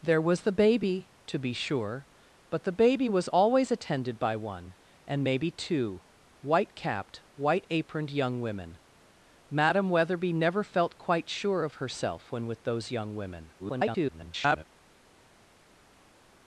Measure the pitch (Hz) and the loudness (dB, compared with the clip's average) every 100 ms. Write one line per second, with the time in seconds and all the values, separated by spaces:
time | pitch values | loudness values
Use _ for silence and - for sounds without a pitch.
0 | 165 160 160 175 226 190 214 233 196 185 | 4 2 4 2 0 4 4 4 0 -2
1 | - _ - 147 131 117 - 143 104 127 | -6 _ -8 -4 -4 -4 -2 -2 -2 -6
2 | - - - _ _ 160 202 175 233 262 | -12 -20 -20 _ _ -4 -2 4 4 6
3 | 247 190 175 175 214 262 262 233 - 143 | 2 2 2 4 6 4 2 -2 -2 -2
4 | 127 113 117 110 110 92 87 - _ _ | -2 -2 -2 -2 -6 -8 -12 -20 _ _
5 | - 143 131 131 160 - - 160 113 92 | -6 -2 2 2 -2 -4 -4 -2 -2 -6
6 | - _ _ - 135 165 214 - 165 104 | -16 _ _ -14 0 2 2 -6 -6 -4
7 | - - - - 143 180 - 165 151 156 | -8 -16 -20 -2 0 0 0 -4 -2 -6
8 | 151 143 127 123 117 101 85 85 _ - | -4 -2 -2 -2 -4 -6 -10 -16 _ -20
9 | - _ _ _ _ 143 156 196 190 175 | -20 _ _ _ _ 2 4 4 4 2
10 | 165 180 180 165 160 190 202 180 170 - | 2 0 0 2 2 0 -2 0 0 -2
11 | - 170 - - 202 185 156 - 127 - | 0 0 0 -4 -2 0 -2 -4 -8 -2
12 | 113 82 - 120 117 113 - 117 110 117 | -4 -4 -8 -6 -4 -4 -4 -4 -4 -6
13 | 107 104 95 87 80 - 95 127 - 208 | -4 -6 -8 -10 -16 -10 -6 -2 -2 0
14 | 139 80 82 - 143 78 - _ _ _ | -2 -4 -12 0 2 0 -4 _ _ _
15 | _ _ _ _ _ _ _ - _ _ | _ _ _ _ _ _ _ -20 _ _
16 | _ _ - _ | _ _ -20 _